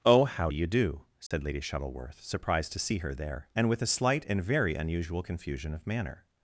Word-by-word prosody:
"Oh 125 +3 +10
how 85 - -1
do 80 - +1
you 80 +4 0
do," - - +1
said 80 - -3
Lady 70 0 -4
Shuttleworth, 65 -4 -6
surprised - - -1
to - - -7
see - - +1
her 70 - -5
there, 75 -1 -7
and 115 0 +5
with 115 - +2
a 120 - 0
slight 130 +5 +4
and 100 -3 0
very - - +3
unusual 85 +2 -3
confusion 80 -4 -6
of 80 +3 -10
manner. 110 0 -4
85 Hz, 215 wpm, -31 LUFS, 75-110 Hz, -, Oh